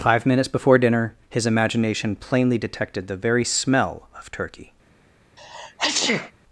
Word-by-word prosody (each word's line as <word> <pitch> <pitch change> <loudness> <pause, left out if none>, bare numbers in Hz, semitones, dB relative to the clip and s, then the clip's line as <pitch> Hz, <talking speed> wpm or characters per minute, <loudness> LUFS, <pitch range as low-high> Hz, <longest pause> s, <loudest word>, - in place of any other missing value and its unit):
Five 115 -1 +3
minutes 130 0 +3
before 130 -1 +4
dinner 115 -2 +1 0.2
his 120 -1 -2
imagination 110 -2 0
plainly 125 +2 0
detected 100 -2 -7
the 100 - -6
very 115 +5 +1
smell 130 +3 0
of - - -18
turkey. - - -11
115 Hz, 120 wpm, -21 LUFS, 110-125 Hz, 0.2 s, before